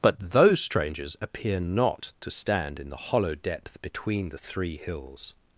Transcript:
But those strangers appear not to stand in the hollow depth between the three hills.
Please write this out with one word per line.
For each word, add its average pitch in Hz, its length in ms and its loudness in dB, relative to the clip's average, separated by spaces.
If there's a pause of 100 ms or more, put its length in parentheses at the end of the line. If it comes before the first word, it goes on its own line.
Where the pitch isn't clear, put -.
But 95 300 2
those 170 280 8
strangers 76 600 -2
appear 104 380 -2
not 95 640 0
to - 100 -6
stand 76 480 -2
in 69 100 -10
the 69 80 -10
hollow 92 380 0
depth - 460 -8
between 101 480 -4
the 67 80 -10
three 87 400 -4
hills. 69 580 -10 (220)